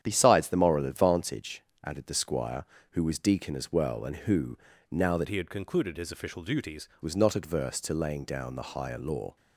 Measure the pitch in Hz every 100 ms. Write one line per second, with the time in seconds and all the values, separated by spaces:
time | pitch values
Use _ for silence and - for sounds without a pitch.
0 | - - 131 92 - 90 87 76 67 65
1 | 92 87 - - - - _ _ - 71
2 | - 76 - 65 58 65 - - _ -
3 | 80 78 104 98 - 69 - 85 71 57
4 | 62 71 - 92 62 - _ _ _ 82
5 | 90 85 78 101 87 101 95 180 98 80
6 | 85 - 87 - 85 147 85 78 - _
7 | 80 90 107 104 80 82 65 - - 80
8 | 78 73 67 67 64 64 - - 65 60
9 | 65 71 50 _ _